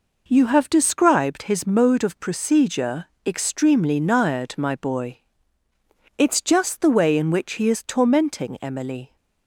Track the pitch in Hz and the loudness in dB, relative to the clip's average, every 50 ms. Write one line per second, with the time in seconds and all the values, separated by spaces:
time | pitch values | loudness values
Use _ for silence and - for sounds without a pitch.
0 | _ _ _ _ _ _ 247 269 262 226 262 294 277 - - 320 277 - - - | _ _ _ _ _ _ 2 4 4 4 2 0 2 2 0 2 2 0 0 2
1 | 349 339 302 170 139 139 - - - - 208 180 - 196 196 226 247 247 254 240 | 4 4 4 4 0 -2 -6 -8 -4 -4 -4 -2 -2 0 2 2 4 4 2 2
2 | 226 190 - _ - 190 180 - - - 302 302 269 185 - - 123 120 123 156 | 0 -4 -4 _ -8 -8 -8 -6 -2 0 2 2 2 2 0 -4 -4 -4 -6 -8
3 | 175 _ _ _ _ 196 185 - - - - - 302 302 294 247 170 147 147 147 | -10 _ _ _ _ -6 -6 -4 -6 -8 -4 0 2 4 4 4 2 2 0 0
4 | 151 180 233 254 233 165 135 127 127 - - - 143 139 135 127 - 139 131 127 | 0 2 2 2 2 0 -2 -4 -6 -8 -6 -4 -4 -4 -4 -4 -4 -4 -4 -4
5 | 123 123 127 _ _ _ _ _ _ _ _ _ _ _ _ _ _ _ _ _ | -6 -8 -12 _ _ _ _ _ _ _ _ _ _ _ _ _ _ _ _ _
6 | _ _ _ - 285 285 - - _ - 320 370 370 - - - - 320 240 208 | _ _ _ 0 0 0 0 -4 _ 0 0 0 0 -2 -6 0 0 2 4 4
7 | 170 156 151 151 156 160 165 190 - - - - 220 220 226 - - - - 254 | 2 2 2 2 0 0 -2 -2 -4 -6 -6 -2 0 0 0 -2 -6 -6 -2 0
8 | 254 240 262 302 320 294 - - 135 120 123 - - 135 131 131 131 131 131 123 | 2 2 2 2 0 -2 -4 -8 -10 -10 -8 -10 -10 -8 -8 -8 -8 -8 -10 -10
9 | 127 _ _ _ _ _ _ _ _ | -12 _ _ _ _ _ _ _ _